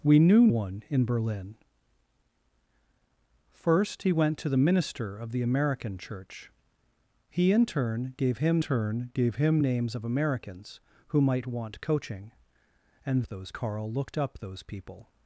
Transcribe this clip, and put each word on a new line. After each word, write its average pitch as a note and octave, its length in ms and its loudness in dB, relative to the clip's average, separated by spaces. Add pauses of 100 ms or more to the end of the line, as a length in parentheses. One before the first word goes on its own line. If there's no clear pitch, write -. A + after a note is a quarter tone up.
We D3+ 140 6
knew G3 300 8
one G#2 420 0
in C3 160 2
Berlin. A2 500 -2 (2000)
First F3 500 0
he F#3 100 2
went D#3 260 2
to - 100 -6
the C3+ 80 2
minister C3 600 0
of A2+ 140 -10
the B2 120 -2
American B2 560 -2
church; - 520 -14 (800)
he F3+ 240 2
in A#3 140 4
turn B2 500 -4
gave B2+ 220 0
him E3 240 2
turn A#2+ 520 -2
gave A#2+ 240 0
him D#3 260 2
names B2 340 0
of A2+ 100 -8
Americans A#2+ 760 -6 (280)
who D3 120 2
might C3 260 2
want A#2+ 340 -8
coaching, A2 520 -4 (720)
and C3 220 0
those F#2+ 260 -12
Carl G#2+ 400 -6
looked C3 260 -6
up C#3+ 200 -4
those F#2+ 260 -12
people. F#2+ 460 -14 (160)